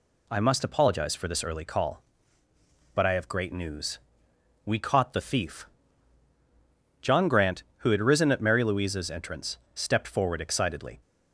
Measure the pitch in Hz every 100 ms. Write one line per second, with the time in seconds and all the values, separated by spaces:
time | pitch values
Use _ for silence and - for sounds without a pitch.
0 | _ _ _ 107 113 135 - - 139 87
1 | 76 - 87 85 82 80 82 104 76 -
2 | _ _ _ _ _ _ _ _ _ -
3 | 95 92 - 95 90 90 85 76 - -
4 | _ _ _ _ _ _ - 110 - 139
5 | 127 95 - 135 85 - - _ _ _
6 | _ _ _ _ _ _ _ _ _ _
7 | - 143 185 113 95 90 - _ 127 104
8 | 113 147 151 131 107 117 113 101 98 98
9 | 85 82 - 80 - - _ - - 120
10 | - - 92 82 80 - 92 73 62 58
11 | _ _ _